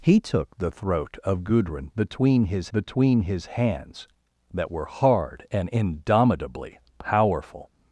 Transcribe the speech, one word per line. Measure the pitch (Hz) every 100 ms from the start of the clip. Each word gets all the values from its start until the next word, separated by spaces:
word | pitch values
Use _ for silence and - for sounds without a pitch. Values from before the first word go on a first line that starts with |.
He | - 214
took | - 95 69 -
the | 85
throat | - 98 85 71 -
of | - 95
Gudrun | 92 117 90 73 69
between | - 104 - 131 131
his | 98 95 87
between | 107 - 127 135 123
his | 90 92 -
hands, | - 120 85 - - - _ _ _ _
that | 90 80
were | 85 76
hard | - 135 110 78 - -
and | 101 90
indomitably | 117 101 78 - 107 127 92 - - - - _ _
powerful. | - 107 107 80 - - - _ _